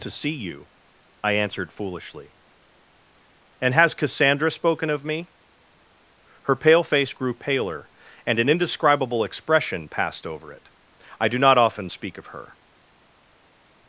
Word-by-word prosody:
"'To - - -9
see 150 +1 -3
you,' 105 - -11 0.6
I 105 0 +2
answered 100 -5 -2
foolishly. 95 -5 -12 1.3
"'And 125 0 +2
has 165 +2 +6
Cassandra 145 +2 +2
spoken 160 -1 -1
of 150 -1 -3
me?' 155 +3 -6 1.1
Her 135 - +1
pale 155 +5 +6
face 140 -4 +1
grew 125 -2 -5
paler, 135 +2 -4 0.4
and 115 -1 0
an 115 +4 +2
indescribable 145 -7 +2
expression 155 - -1
passed - - -4
over 80 -1 -11
it. - - -22 0.5
'I - - +2
do 125 - -2
not 135 -1 +7
often 105 -5 +2
speak - - -9
of - - -16
her.' - - -16
135 Hz, 135 wpm, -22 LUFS, 115-155 Hz, 1.3 s, not